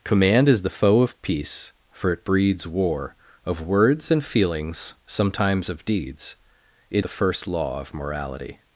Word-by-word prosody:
Command 105 +6 +5
is 115 -8 +5
the 95 - -2
foe 105 +3 +4
of 125 - -1
peace, 75 - -1 0.2
for 95 - -2
it 85 - -6
breeds 95 -1 +2
war 85 0 -3 0.3
of 90 -3 -4
words 105 - +3
and 155 -3 +2
feelings, 85 - 0
sometimes 100 -2 +1
of 80 -2 -8
deeds. 95 -12 -2 0.5
It - - 0
the - - -6
first - - 0
law - - -4
of - - -14
morality. 70 -2 -8
95 Hz, 160 wpm, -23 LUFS, 80-105 Hz, 0.5 s, Command